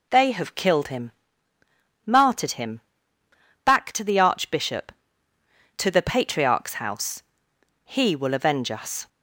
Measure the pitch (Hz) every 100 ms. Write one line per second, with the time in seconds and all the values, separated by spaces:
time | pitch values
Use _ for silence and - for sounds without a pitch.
0 | _ 254 269 202 156 - 190 156 - 127
1 | 120 _ _ _ _ _ _ _ _ _
2 | - 254 277 - 143 - 113 110 _ _
3 | _ _ _ _ _ _ - 269 - -
4 | 208 196 185 - - 156 - 113 - _
5 | _ _ _ _ _ _ _ - 196 175
6 | - 254 240 165 135 117 - - 110 104
7 | - - _ _ _ _ _ _ _ -
8 | 247 147 135 135 156 143 120 110 - -
9 | - _